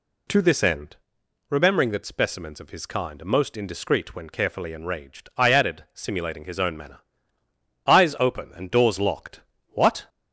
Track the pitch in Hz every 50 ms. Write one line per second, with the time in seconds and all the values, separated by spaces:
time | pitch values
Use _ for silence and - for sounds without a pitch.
0 | _ _ _ _ _ - - 202 180 175 151 - - 90 80 71 76 - - _
1 | _ _ _ _ _ _ _ _ _ _ 143 143 160 185 202 175 135 117 101 101
2 | - - - - 120 - - 92 85 78 76 - 80 - - 82 - - - 107
3 | 90 78 78 73 80 90 113 143 139 - - 110 101 92 85 - - - 147 107
4 | 82 - - 92 82 78 - - 104 92 - 98 87 82 80 80 80 87 90 78
5 | 71 67 - - _ - _ - 123 120 127 143 127 92 76 - - _ _ -
6 | - - 104 90 85 82 80 78 78 90 87 92 92 90 82 76 76 73 71 -
7 | _ _ _ _ _ _ _ _ _ _ _ _ _ _ _ _ _ - 147 185
8 | 185 156 131 - 123 127 - - - - - 82 92 87 - 120 123 113 98 92
9 | 101 98 80 - _ - - - _ _ _ _ _ _ _ 101 135 226 - -
10 | - _ _ _ _ _